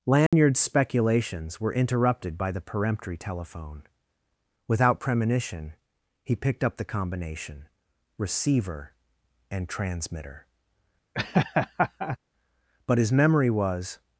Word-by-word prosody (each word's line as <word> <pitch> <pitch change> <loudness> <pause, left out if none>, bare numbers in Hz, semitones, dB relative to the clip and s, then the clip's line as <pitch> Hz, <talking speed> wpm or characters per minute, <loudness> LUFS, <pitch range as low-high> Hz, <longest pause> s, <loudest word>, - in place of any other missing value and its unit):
Lanyard's 145 0 +6
speculations 115 - +1
were 110 0 -1
interrupted 125 -7 +1
by 95 +2 -3
the 95 0 -6
peremptory 105 0 -3
telephone. 85 -5 -10 0.8
Without 125 +1 +4
premonition 115 - -1 0.5
he 120 - 0
picked 135 +2 -2
up 125 - 0
the - - -5
combination 80 -6 -7 0.5
receiver 90 - -1 0.6
and 95 -3 -5
transmitter. 85 -8 -7 2.4
But 125 - +3
his 115 0 +3
memory 145 -2 +6
was 95 -4 -2
105 Hz, 95 wpm, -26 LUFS, 85-125 Hz, 2.4 s, Lanyard's